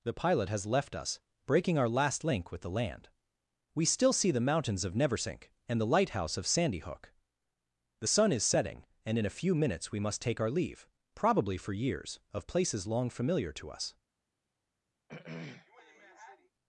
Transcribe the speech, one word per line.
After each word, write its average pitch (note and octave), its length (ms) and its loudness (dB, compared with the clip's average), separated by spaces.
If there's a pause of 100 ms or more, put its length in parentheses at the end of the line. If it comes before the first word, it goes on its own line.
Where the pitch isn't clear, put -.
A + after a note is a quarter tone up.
The A#2 100 -4
pilot C#3+ 360 2
has G#2 160 -2
left B2 300 -2
us, - 240 -6 (260)
breaking E3+ 320 4
our B2 120 4
last B2+ 340 0
link B2+ 280 -2
with E2+ 100 -8
the F2 100 -6
land. F#2+ 380 -4 (680)
We D#3+ 100 2
still B3+ 280 4
see - 180 2
the A#2+ 100 2
mountains B2 420 2
of F#2 120 -4
Neversink, A2+ 560 -2 (180)
and A#2 100 2
the A2 60 2
lighthouse A#2 520 2
of F#2+ 100 -4
Sandy C#3+ 320 2
Hook. - 340 -12 (880)
The A2 80 -4
sun G#3 260 4
is A#2 140 2
setting, G#2+ 400 0 (200)
and A2+ 140 2
in G#2+ 60 2
a F#2+ 120 -2
few F3+ 200 2
minutes B2 340 -2
we G#2+ 80 -2
must G#2 220 -2
take A#2 180 -2
our A2+ 120 0
leave, C3+ 380 -4 (260)
probably D3 420 2
for G2+ 160 -6
years, G#2 480 -4 (120)
of G2+ 140 -6
places C#3 400 -2
long A#2+ 220 0
familiar B2 440 -2
to D2+ 180 -12
us. - 260 -10 (2750)